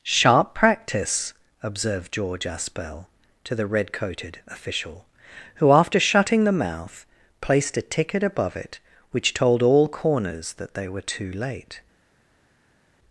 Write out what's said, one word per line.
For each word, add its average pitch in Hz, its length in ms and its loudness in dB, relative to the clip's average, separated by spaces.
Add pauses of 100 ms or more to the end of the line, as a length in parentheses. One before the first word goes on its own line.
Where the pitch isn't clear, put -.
"Sharp - 520 4
practice!" - 800 -2 (260)
observed 104 500 -6
George 90 340 -6
Aspel 85 600 -10 (380)
to - 100 -6
the 110 140 -2
red 104 260 0
coated 87 540 -8
official, - 580 -10 (520)
who, 143 140 6
after 170 280 6
shutting 214 440 2
the 208 80 2
mouth, 90 540 -6 (340)
placed - 380 0
a 117 60 -4
ticket 185 400 -2
above 127 340 -4
it - 220 -14 (320)
which - 240 -2
told 123 260 4
all 139 260 6
corners 107 680 -2
that - 200 -12
they 98 160 -6
were 95 160 -8
too 95 260 -8
late. 104 500 -10 (1300)